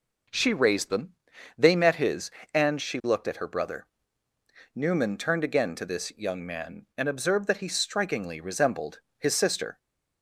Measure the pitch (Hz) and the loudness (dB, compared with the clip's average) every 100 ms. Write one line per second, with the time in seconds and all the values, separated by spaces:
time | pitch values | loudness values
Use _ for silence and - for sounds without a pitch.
0 | _ _ _ - 262 180 117 98 - 98 | _ _ _ 0 0 4 4 4 0 -4
1 | 160 _ _ - - - 156 175 170 160 | -4 _ _ -20 -20 6 6 8 4 4
2 | 120 80 - - - 156 - 147 - 131 | 0 0 -8 -16 -4 2 2 0 -4 -4
3 | 120 107 - - 82 90 82 82 - _ | 0 0 0 -6 -6 -4 -4 -6 -12 _
4 | _ _ _ _ _ - - 120 151 175 | _ _ _ _ _ -20 -14 -4 0 2
5 | 110 101 - 165 151 147 104 80 90 87 | 0 0 0 0 2 0 0 -4 -6 -6
6 | - - 101 92 87 85 80 85 _ - | -6 -6 -6 -4 -6 -8 -10 -14 _ -4
7 | 139 135 170 202 202 190 180 - - 208 | -4 -2 0 0 0 -2 -2 -4 -2 -2
8 | 190 123 90 80 87 92 139 98 76 - | -2 -2 -4 -8 -8 2 2 2 -8 -12
9 | _ _ 147 - 190 - - - _ _ | _ _ -2 2 0 0 -6 -10 _ _
10 | _ _ | _ _